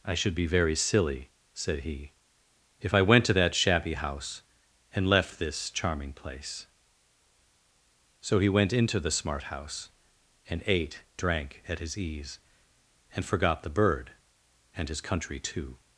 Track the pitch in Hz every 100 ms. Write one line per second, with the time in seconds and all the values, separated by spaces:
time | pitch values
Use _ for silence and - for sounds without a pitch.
0 | - 82 104 85 85 90 82 80 - 110
1 | 78 65 65 _ _ - - 73 78 69
2 | 71 _ _ _ _ _ _ _ 98 101
3 | 95 120 - 92 87 - - 85 80 76
4 | 73 71 - - _ _ _ _ _ -
5 | 95 98 - - 80 - - - 90 76
6 | 69 67 78 67 - - - _ _ _
7 | _ _ _ _ _ _ _ _ _ _
8 | _ _ - 104 98 98 98 120 117 101
9 | 78 - 78 71 - 69 73 - - _
10 | _ _ _ _ - 82 107 92 76 -
11 | _ - 90 80 71 - - 82 82 104
12 | 85 76 71 - _ _ _ _ _ _
13 | _ - - 90 87 78 85 76 104 69
14 | - - _ _ _ _ _ - 76 76
15 | - 92 - 69 - - 67 64 _